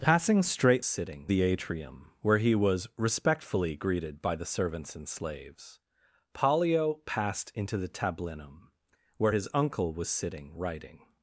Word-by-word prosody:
Passing 170 +6 +6
straight 130 -9 +4
sitting 75 -1 -4
the 95 -2 +3
atrium, 80 -7 -3
where 110 0 +5
he 115 +1 +4
was 100 0 +2
respectfully 110 - +1
greeted 80 -5 -3
by 85 - 0
the 85 +2 -8
servants 85 -6 -3
and - - -13
slaves, - - -9 0.5
Pollio 155 +1 +2
passed 105 -2 -3
into 105 -1 -3
the 90 -2 -3
tablinum, 80 -6 -7 0.5
where 110 0 +3
his 105 -3 0
uncle 140 - +1
was 85 +1 -5
sitting 75 +2 -4
writing. 85 -3 -8
95 Hz, 140 wpm, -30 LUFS, 85-120 Hz, 0.5 s, Passing